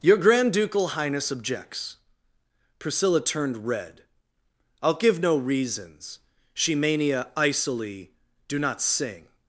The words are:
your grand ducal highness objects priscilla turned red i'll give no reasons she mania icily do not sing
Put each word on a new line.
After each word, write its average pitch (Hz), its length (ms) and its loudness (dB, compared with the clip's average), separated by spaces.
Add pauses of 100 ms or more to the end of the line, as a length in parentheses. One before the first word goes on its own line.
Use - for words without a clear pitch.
your 185 140 8
grand 233 340 4
ducal 196 460 0
highness 143 340 -2
objects 117 640 -8 (800)
priscilla 165 420 2
turned 127 460 -4
red 104 340 -6 (800)
i'll 156 140 2
give 214 240 2
no 170 180 2
reasons 117 800 -4 (380)
she - 180 0
mania 147 540 0 (100)
icily 113 720 -2 (380)
do 143 100 -4
not 143 240 -4
sing 92 460 -4 (200)